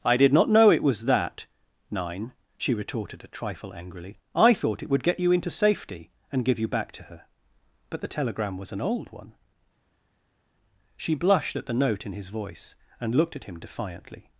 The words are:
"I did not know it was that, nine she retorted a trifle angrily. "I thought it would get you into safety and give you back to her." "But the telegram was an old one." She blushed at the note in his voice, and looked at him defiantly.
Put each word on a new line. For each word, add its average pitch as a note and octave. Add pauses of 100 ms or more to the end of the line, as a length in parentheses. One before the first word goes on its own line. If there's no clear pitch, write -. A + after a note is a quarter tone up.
"I A#2+
did C3+
not D#3
know A3
it E3
was A#2
that, A#2 (460)
nine F#2+ (240)
she -
retorted G#2
a -
trifle G2+
angrily. F2+ (160)
"I A3
thought A2
it -
would C3+
get -
you F3
into F3
safety C#3+ (220)
and B2+
give A#2+
you A2
back A2
to -
her." - (680)
"But D#3
the -
telegram G#2+
was G2
an G2+
old G3
one." - (1600)
She -
blushed E3
at C3
the A#2+
note A#2+
in G#2
his F#2+
voice, G2+ (240)
and A#2
looked D#3+
at -
him F2
defiantly. - (100)